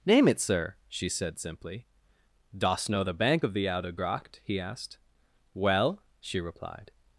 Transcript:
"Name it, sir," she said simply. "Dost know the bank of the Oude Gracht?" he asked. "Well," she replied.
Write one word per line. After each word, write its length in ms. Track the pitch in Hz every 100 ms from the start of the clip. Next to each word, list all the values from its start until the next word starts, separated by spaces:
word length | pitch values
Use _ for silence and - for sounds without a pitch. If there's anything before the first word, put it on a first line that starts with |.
"Name 220 | 180 247 220
it, 120 | 113
sir," 360 | - 90 85 - _
she 200 | - 90
said 300 | - 87 78
simply. 460 | 85 80 87 104 - _ _ _ _ _ _ 98
"Dost 320 | 95 92 -
know 140 | 101
the 120 | 95
bank 320 | 87 113 160
of 100 | 131
the 160 | 98 95
Oude 280 | 90 90
Gracht?" 460 | 90 90 107 - -
he 160 | - 98
asked. 400 | 92 117 - - _ _ _ _ _
"Well," 460 | 95 98 95 127 202 _ _
she 200 | - 95
replied. 500 | 85 - - - - _ _